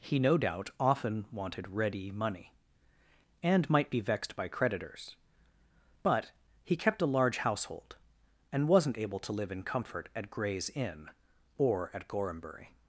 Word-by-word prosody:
He 145 - +1
no 135 +5 +6
doubt 95 - -2
often 125 -6 +2
wanted 95 -3 -7
ready 100 -1 -2
money, 105 -3 -4 0.9
and 175 -2 +4
might 150 -2 +5
be 120 - +1
vexed 100 - -2
by - - -4
creditors. - - -2 0.9
But - - +2 0.3
he 175 - +1
kept 220 +3 +2
a - - +5
large 130 -5 +3
household, - - -3 0.5
and 145 +2 +1
wasn't 160 - +6
able 105 -3 -4
to 105 - -6
live 105 -2 -4
in 95 0 -6
comfort - - -4
at 105 -2 -7
Gray's 100 -4 -2
Inn 85 - -6 0.5
or - - +2
at - - -9
Gorhambury. 95 -5 -6
110 Hz, 150 wpm, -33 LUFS, 100-140 Hz, 0.9 s, no